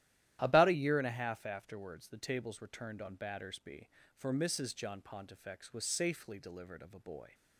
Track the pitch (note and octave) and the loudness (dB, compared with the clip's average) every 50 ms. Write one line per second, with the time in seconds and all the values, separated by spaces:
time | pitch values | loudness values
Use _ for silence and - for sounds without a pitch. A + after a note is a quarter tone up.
0 | _ _ _ _ _ _ _ - - B2+ D3+ D#3 E3+ F#3+ F3 D3 C#3 C#3+ D3 D3 | _ _ _ _ _ _ _ 0 2 8 10 10 10 10 8 4 4 4 4 4
1 | C3+ A#2+ A#2 B2 B2 A#2 A2+ - - A2 G2+ G2 - - A2 G#2 G2 F#2+ E2 F#2+ | 2 0 -2 -2 -2 -4 -4 -4 -6 -8 -8 -8 -8 -10 -10 -8 -8 -10 -10 -12
2 | - - - G2+ - - C3 B2+ - A#2 G#2 - A2 G2+ - - A#2+ A2 G#2+ G2 | -12 -14 -10 -8 -2 -2 -2 0 -2 -4 -8 -8 -10 -12 -10 -8 -8 -8 -6 -6
3 | G#2 F#2+ G2 - G#2 G2+ G2+ G2 G2 F#2+ - - _ - C#2+ D2+ - _ _ - | -8 -8 -6 -6 -6 -6 -4 -6 -6 -8 -10 -10 _ -12 -12 -12 -14 _ _ -20
4 | - - _ - - C3+ C3 C#3 E3 F3 - - C#3 A2+ - - - G#2 G2+ G2 | -20 -20 _ -6 0 0 2 2 2 2 0 0 -2 -4 -4 -4 -4 -6 -6 -8
5 | - - A2+ G2+ G2 F#2+ G2 - - G2+ F#2 - - - - A#2 - - - - | -10 -10 -10 -10 -10 -12 -14 -12 -10 -10 -10 -10 -12 -10 -8 -4 -2 0 2 2
6 | E3+ F3 E3 - - - G#2+ G2 - F#2 F2 F2+ F2+ F2+ F2+ D#2 - F2 G2 F2+ | 2 2 0 -2 -8 -10 -10 -8 -8 -10 -10 -10 -10 -10 -12 -12 -12 -14 -16 -14
7 | - F#2 E2 C#2 A1 - - _ _ _ _ | -10 -10 -10 -10 -10 -14 -20 _ _ _ _